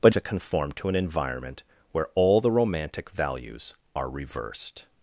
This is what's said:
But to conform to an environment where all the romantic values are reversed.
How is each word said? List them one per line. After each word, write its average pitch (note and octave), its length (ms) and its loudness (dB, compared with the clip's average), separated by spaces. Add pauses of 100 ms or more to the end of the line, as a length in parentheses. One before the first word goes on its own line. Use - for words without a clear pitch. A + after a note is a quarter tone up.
But A2+ 140 8
to G2 100 0
conform D#2 520 -4
to - 160 -4
an F#2+ 60 0
environment C#2 680 -4 (280)
where D#2 240 -2
all F#2+ 260 6
the B2 100 2
romantic F#2 580 0
values C2 640 -6 (200)
are C2 140 -4
reversed. B1 800 -10 (160)